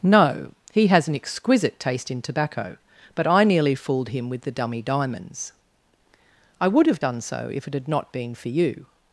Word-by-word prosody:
"No, 205 +2 +5 0.2
he 215 -2 +5
has 175 -6 +5
an 155 - -1
exquisite 250 - 0
taste 125 -1 -4
in 125 -2 -6
tobacco. 150 +4 -4 0.4
But 165 -1 -1
I 185 +5 +7
nearly 160 -9 +4
fooled 130 -3 -3
him 125 0 -5
with 125 -1 -7
the 140 - -6
dummy 120 -2 -5
diamonds. 135 +1 -4 1.1
I 180 - +2
would 315 - +5
have 195 - +2
done 120 -4 -3
so - - -7
if 140 - -7
it 145 - -10
had 140 -1 -5
not 150 -2 -3
been 120 -2 -7
for 120 - -10
you. 170 +8 -1
140 Hz, 190 wpm, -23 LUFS, 125-175 Hz, 1.1 s, I